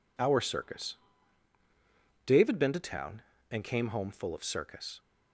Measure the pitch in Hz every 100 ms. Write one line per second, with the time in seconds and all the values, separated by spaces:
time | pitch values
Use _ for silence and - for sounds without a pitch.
0 | _ - 131 135 - 73 - - - -
1 | _ _ _ _ _ _ _ _ _ _
2 | _ _ - 139 226 196 139 170 - 71
3 | 73 107 _ _ _ 113 98 120 120 110
4 | 98 - 92 80 - - 73 - - -
5 | _ _ _